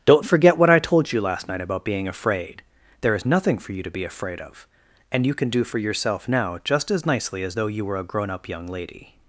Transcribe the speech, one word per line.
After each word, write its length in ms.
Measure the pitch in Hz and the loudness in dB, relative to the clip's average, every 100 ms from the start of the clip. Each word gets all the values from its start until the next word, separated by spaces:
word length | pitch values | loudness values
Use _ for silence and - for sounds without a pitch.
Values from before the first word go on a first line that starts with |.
"Don't 200 | - 147 | 8 6
forget 320 | 196 165 175 165 | 6 6 6 8
what 120 | 170 | 6
I 100 | 165 | 6
told 320 | 165 170 143 | 6 2 2
you 100 | 113 | 0
last 260 | 95 87 - | -2 -4 -6
night 140 | 92 | -8
about 240 | 90 92 | -4 -4
being 220 | - 98 95 | -4 -4 -4
afraid. 560 | 87 113 95 82 - _ _ _ _ | -2 -2 -2 -4 -16 _ _ _ _
There 120 | 117 | -2
is 120 | 104 | 0
nothing 340 | 127 180 185 147 | 2 2 2 -2
for 120 | - | -4
you 120 | 95 | -8
to 80 | 87 | -8
be 120 | 92 | -8
afraid 380 | 85 - 95 87 | -8 -8 -8 -8
of, 260 | 76 - - _ _ _ _ | -12 -18 -20 _ _ _ _
and 140 | 127 | -2
you 80 | 127 | 0
can 160 | 143 127 | 0 0
do 140 | 123 | 0
for 140 | 113 120 | -2 -4
yourself 500 | 107 101 117 98 - | -4 -2 -4 -4 -2
now 300 | 127 95 87 | -2 -2 -6
just 260 | - 143 - | -2 -2 0
as 160 | 190 | -2
nicely 380 | 160 123 - 95 | 0 -2 -4 -6
as 120 | 92 | -6
though 140 | 95 107 | -4 -4
you 160 | 107 | -4
were 140 | 98 95 | -4 -6
a 60 | |
grown 260 | 92 107 101 | -4 -4 -4
up 180 | 92 - | -6 -8
young 200 | 85 87 | -10 -8
lady. 480 | 90 87 - - _ | -8 -10 -14 -20 _